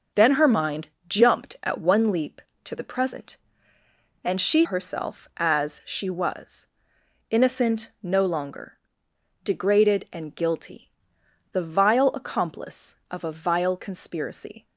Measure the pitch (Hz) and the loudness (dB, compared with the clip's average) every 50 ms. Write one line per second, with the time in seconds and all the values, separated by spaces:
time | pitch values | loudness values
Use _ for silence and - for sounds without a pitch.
0 | _ _ _ 202 214 254 277 269 311 277 220 160 156 156 147 147 165 _ _ _ | _ _ _ 4 4 6 6 4 4 4 4 2 0 -2 -4 -6 -10 _ _ _
1 | _ 175 - 202 226 240 190 - - _ - - - - - - 160 170 196 220 | _ _ 4 6 6 6 6 2 -4 _ -16 -8 -6 -6 -6 0 2 4 4 4
2 | 226 220 185 170 151 - _ - _ _ _ _ _ - - - 233 - - - | 4 2 0 0 -2 -4 _ -16 _ _ _ _ _ -10 -10 -10 -10 -8 -4 -2
3 | 262 262 - - - - - _ _ _ _ _ _ _ _ _ _ _ _ _ | -2 -2 -4 -8 -12 -12 -14 _ _ _ _ _ _ _ _ _ _ _ _ _
4 | _ _ _ _ - - 185 190 - - - 311 330 - 196 185 - - - - | _ _ _ _ -4 -2 -2 0 0 2 4 2 2 2 0 -4 -4 -4 -4 -4
5 | - - - - - _ _ - 170 165 156 147 147 151 - - - - - - | -6 -6 -8 -12 -20 _ _ -2 0 2 2 2 0 -2 -6 -10 -10 -8 -8 -4
6 | 208 190 180 170 180 143 - - - - - - - _ _ _ _ _ _ _ | -4 -4 -2 -2 -2 -2 -4 -6 -12 -12 -12 -14 -14 _ _ _ _ _ _ _
7 | _ _ _ _ _ _ 226 226 247 247 - - 247 233 226 220 - - _ _ | _ _ _ _ _ _ 2 2 2 2 2 0 0 0 0 -2 -6 -10 _ _
8 | - 175 180 196 196 185 170 151 143 143 - - - - _ _ _ _ _ _ | -4 0 0 2 2 2 0 -2 -4 -6 -10 -14 -16 -16 _ _ _ _ _ _
9 | _ _ _ _ _ _ _ _ _ - 180 - - 196 208 208 208 208 208 196 | _ _ _ _ _ _ _ _ _ -4 -2 0 2 4 6 6 6 6 4 0
10 | - _ - 170 160 156 - - 165 165 165 156 - - - - - _ _ _ | -2 _ -10 -10 -10 -10 -4 -2 0 0 0 -2 -6 -16 -18 -18 -20 _ _ _
11 | _ _ _ _ _ _ _ _ _ _ _ 185 170 160 160 196 196 208 226 254 | _ _ _ _ _ _ _ _ _ _ _ -4 -4 0 0 2 4 4 4 4
12 | 269 277 - - - - - - 180 160 - - - - - - - - - _ | 4 2 0 -2 -10 -4 -2 -2 -2 -2 -4 -10 -12 -10 -10 -10 -10 -10 -12 _
13 | _ _ 185 175 - 160 160 160 160 180 170 175 180 185 185 180 - - 185 - | _ _ -10 -6 -6 -8 -8 -4 -2 0 0 2 2 0 -2 -2 -6 -8 -6 -6
14 | - - - 160 143 117 - - - - - - _ _ _ | -6 -6 -4 -4 -4 -4 -6 -8 -10 -10 -14 -16 _ _ _